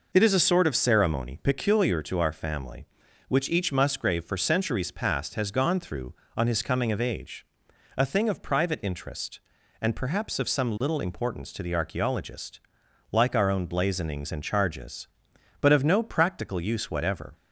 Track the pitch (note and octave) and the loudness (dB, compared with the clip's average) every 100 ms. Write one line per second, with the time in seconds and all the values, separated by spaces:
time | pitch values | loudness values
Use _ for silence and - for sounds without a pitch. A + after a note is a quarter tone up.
0 | _ F#3 G#3+ F#3+ - F3 E3 C3 - A2 | _ 4 4 4 2 4 2 0 2 4
1 | F2 C#2+ B1 C#2 - C3+ - G#3+ D#3+ E2 | 4 0 -6 -4 -2 0 2 2 2 0
2 | D#2 F#2 D#2+ D2+ D#2 D2+ B1+ A#1 - _ | -2 0 0 -2 -4 -4 -6 -12 -16 _
3 | _ _ _ C3+ - E3+ F3 C3+ C#3 - | _ _ _ -2 2 -2 0 0 0 2
4 | G#2+ E2+ - F#2+ - E3+ F#3+ A2+ E2+ - | 0 0 -2 -4 0 0 2 -2 -2 -4
5 | A2+ D2+ - - G2+ A2+ C#3+ F#3 - C#2+ | -2 -2 -4 -4 -2 0 0 -2 -4 -6
6 | B1+ - _ - A#2 A2+ - B2+ A#2+ G#2 | -6 -12 _ -2 0 0 -2 0 0 0
7 | B2 D#2+ C2 - _ _ _ _ _ - | -2 -4 -8 -16 _ _ _ _ _ -2
8 | C3+ G3 A3+ E3+ - C#3 E3 D3 G2+ F2 | 0 2 0 -2 -2 0 0 -2 -2 -4
9 | - - - - _ _ _ _ A2+ A2+ | -8 -10 -12 -12 _ _ _ _ -2 0
10 | C3 F#3 G#3+ - A#2+ - B2 G#2 C#3+ D#3+ | -2 -2 -2 -4 -2 0 0 0 0 0
11 | F2+ - A#2+ - - - F2 E2+ D#2+ E2+ | -2 -2 -4 -4 -10 -8 -2 0 0 0
12 | A2+ B2+ - - - - _ _ _ _ | 0 0 -4 -12 -14 -16 _ _ _ _
13 | _ G#2+ B2 A#2+ G2 G2 E2+ F2 G2 F#2 | _ 2 4 4 4 2 0 2 2 2
14 | D#2+ C#2+ C#2+ D#2 - G#2 F#2+ C#2 A#1 - | -2 -2 -4 -6 0 2 2 -2 -12 -12
15 | - _ _ _ _ _ C#3+ C#3+ C#3+ G3 | -16 _ _ _ _ _ 4 6 4 2
16 | A3+ - F3 - G#2 F#2 F2 A2+ - D2+ | 0 2 0 0 -4 -2 -2 -2 -2 -2
17 | E2 F#2+ E2 D#2+ _ | -2 -2 -8 -16 _